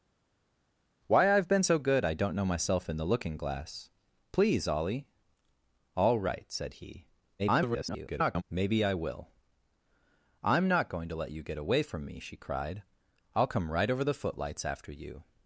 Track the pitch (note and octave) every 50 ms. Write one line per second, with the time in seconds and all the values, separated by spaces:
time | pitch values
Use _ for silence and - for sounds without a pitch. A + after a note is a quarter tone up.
0 | _ _ _ _ _ _ _ _ _ _ _ _ _ _ _ _ _ _ _ _
1 | _ - G#2+ C3+ F3+ G3 G3+ G3+ F3+ - G3 G3 F#3 - E3+ D#3 B2+ C3+ C3+ C3
2 | F2+ E2 E2 D#2 G2 G2+ D#2 G2 G2 F#2 F2 E2 - - F#2+ F2+ - - D#2+ D#2
3 | D#2+ F2 A2+ - - E2+ D#2 D#2 - C#2+ C#2 C#2 D#2 - - - - _ _ _
4 | _ _ _ _ _ _ - - G3+ A3+ D#3+ F#2+ - F2 D2+ D2+ D#2+ F#2 A2 C#3
5 | C#3+ _ _ _ _ _ _ _ _ _ _ _ _ _ _ _ _ _ _ F#2
6 | F#2+ A2+ A#2+ A2 F#2+ F2 - - - _ - - - C#2 - - - - - -
7 | - _ _ _ _ _ _ - G2 G2+ A2 - C3 A#2+ A#2 - - - - -
8 | - - - - D#3+ C3+ - - - _ E2+ F2+ G2 G2 A2 A2 G#2 G2 G2 F2
9 | D#2+ C#2+ A#1 - - - _ _ _ _ _ _ _ _ _ _ _ _ _ _
10 | _ _ _ _ _ _ _ _ - G2+ B2 E3 F#3 F#3 F3+ E3+ C3 - - E2+
11 | E2 E2 E2 D#2+ D#2 - D2+ D#2+ D2 D2+ D#2 D2 D2 E2 A#2 D3 D3+ - - D#2+
12 | D2 - - - - - - - - - C#2 C2+ C#2 D#2 F#2 G#2 - _ _ _
13 | _ _ _ _ _ _ _ G#2 B2+ C3+ - A2 E2+ D#2 D#2+ E2+ G2+ G#2+ B2+ C3
14 | C#3 C#3+ C#3 - - F#2 - - C#2+ D2 D#2 - - D2 C#2 - - - D2 D2
15 | D2 C#2+ C2+ - - _ _ _ _